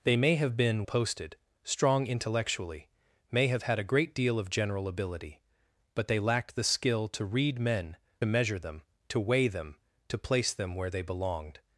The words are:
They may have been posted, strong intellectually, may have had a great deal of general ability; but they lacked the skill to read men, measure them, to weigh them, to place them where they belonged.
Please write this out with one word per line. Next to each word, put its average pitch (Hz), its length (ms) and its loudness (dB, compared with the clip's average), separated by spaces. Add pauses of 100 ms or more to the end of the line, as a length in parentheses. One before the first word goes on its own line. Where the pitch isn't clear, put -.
They 120 140 4
may 147 180 4
have 139 220 0
been 113 280 2
posted, 101 540 -2 (300)
strong 135 420 2
intellectually, 113 800 -4 (420)
may 127 200 2
have 123 140 0
had 110 180 2
a 98 100 -4
great 151 240 2
deal 120 240 2
of 98 100 -4
general 101 380 0
ability; 87 540 -6 (520)
but 113 140 -2
they 110 140 2
lacked 117 340 0
the 117 80 -2
skill 110 460 0
to - 160 -6
read 127 340 0
men, 104 380 -2 (280)
measure 107 360 2
them, 78 220 -10 (260)
to - 100 -2
weigh 123 300 4
them, 82 260 -6 (320)
to 117 120 -4
place - 360 0
them 90 220 -4
where 92 140 -2
they 92 120 -4
belonged. 87 560 -4 (200)